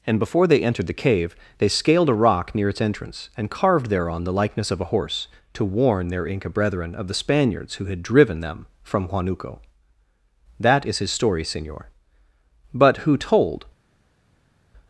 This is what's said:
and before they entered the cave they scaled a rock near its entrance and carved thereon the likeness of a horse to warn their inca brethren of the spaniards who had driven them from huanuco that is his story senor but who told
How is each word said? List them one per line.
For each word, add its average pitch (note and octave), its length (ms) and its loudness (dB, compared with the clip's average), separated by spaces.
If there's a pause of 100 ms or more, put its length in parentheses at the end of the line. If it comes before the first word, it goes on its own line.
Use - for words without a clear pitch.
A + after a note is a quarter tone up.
and A2 120 2
before E3 300 2
they C#3 160 6
entered A2+ 240 -2
the - 60 -6
cave F2+ 420 0 (240)
they G#2 80 2
scaled D#3+ 420 2
a B2 40 2
rock A2+ 420 2
near G2+ 140 0
its G2 120 -4
entrance - 560 -4
and G#2+ 140 -6
carved E3 380 2
thereon F2 340 -2
the F#2 100 -2
likeness G#2 380 -2
of F#2 100 -2
a F2+ 40 -2
horse - 420 -4 (260)
to A2+ 120 -2
warn G2 420 2
their F2+ 180 -4
inca F#2+ 240 -8
brethren F2+ 460 -2
of G2+ 120 -8
the F#2+ 60 -6
spaniards A#2+ 640 -2
who G2+ 100 -8
had G2 160 -8
driven G#2+ 380 2
them E2 260 -10 (160)
from F#2+ 280 -4
huanuco F#2 500 -6 (1000)
that B2+ 280 4
is A2 140 -4
his G2 120 -4
story F2+ 320 0
senor D#2 460 -10 (840)
but C3 260 6
who D3 180 2
told B2+ 480 0 (1200)